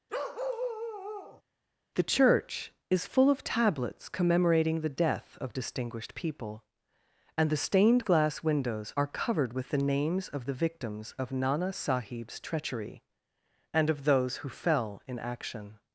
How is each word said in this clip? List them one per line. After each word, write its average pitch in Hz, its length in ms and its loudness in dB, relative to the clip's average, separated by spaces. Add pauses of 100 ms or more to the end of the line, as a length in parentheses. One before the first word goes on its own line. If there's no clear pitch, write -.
(2000)
The 170 80 0
church - 680 2 (180)
is 185 160 0
full 269 240 6
of 277 140 0
tablets 180 680 -2
commemorating 165 720 2
the 156 80 -2
death 135 500 -2
of 127 140 -6
distinguished 120 640 -6
people, 110 500 -6 (720)
and 156 140 2
the 151 60 2
stained 226 460 4
glass 156 380 4
windows 123 540 0
are 143 120 2
covered 143 460 -2
with 127 180 -4
the 147 60 2
names 143 520 0
of 131 160 -6
the 135 80 -4
victims 120 680 -4
of - 140 -4
Nana 143 400 0
Sahib's 120 640 -4
treachery, 113 640 -6 (720)
and 156 160 2
of 139 160 -2
those 131 320 4
who 139 120 -8
fell 123 560 -2
in 123 140 -6
action. 110 600 -8 (160)